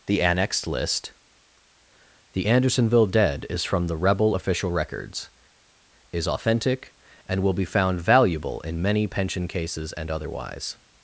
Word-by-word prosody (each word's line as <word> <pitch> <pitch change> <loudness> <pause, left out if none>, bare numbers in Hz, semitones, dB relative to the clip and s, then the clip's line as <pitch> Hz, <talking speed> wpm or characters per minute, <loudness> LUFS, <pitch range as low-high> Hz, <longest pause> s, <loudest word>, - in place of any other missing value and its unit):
The 100 - +2
annexed 90 +3 +2
list - - -2 1.2
the 95 +2 -2
Andersonville 120 -1 +5
dead 95 -7 +2
is - - -2
from 85 -1 0
the 85 - -3
rebel 100 +5 +3
official 95 -1 -1
records, 85 - -5 0.8
is 85 -2 -2
authentic, 115 +3 0 0.3
and 95 0 -1
will 95 -1 +2
be 95 0 -1
found 95 -1 +1
valuable 90 - +4
in 80 +1 -6
many 105 +3 +1
pension 95 -2 -3
cases 80 -3 -5
and 80 0 -7
otherwise. 80 -1 -7
95 Hz, 135 wpm, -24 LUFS, 85-105 Hz, 1.2 s, Andersonville